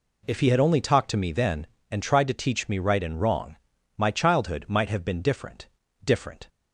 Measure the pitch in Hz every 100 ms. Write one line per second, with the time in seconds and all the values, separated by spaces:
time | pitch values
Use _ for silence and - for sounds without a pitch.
0 | _ _ - 117 135 123 151 156 - 139
1 | - 107 90 78 120 78 76 _ _ 107
2 | - 139 135 - - 113 - 98 92 101
3 | 85 80 110 82 - - _ _ _ -
4 | 107 - 165 170 90 76 - 104 104 104
5 | 87 87 95 127 - - - _ _ _
6 | - 120 - 82 - _ _